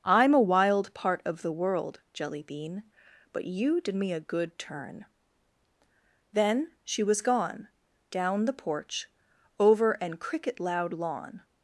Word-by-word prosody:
"I'm 230 +9 +7
a 285 - +8
wild 195 -2 +4
part 185 -2 -1
of 170 0 -5
the 170 - -3
world, 180 +1 -2
Jelly 150 -1 -7
bean, 155 +7 -10 0.5
but - - -5
you 245 - 0
did 205 - -4
me 195 -1 -1
a 165 - -3
good 170 +1 -4
turn." - - -11 1.3
Then 215 +10 +2
she 220 - -1
was 210 0 +2
gone, 250 +1 0 0.4
down 190 +3 0
the 275 - +1
porch, 265 - -5 0.5
over 220 +2 +7
an 175 -5 -5
cricket 250 - -5
loud 175 -1 -2
lawn. 170 +6 -7
195 Hz, 145 wpm, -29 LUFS, 170-220 Hz, 1.3 s, a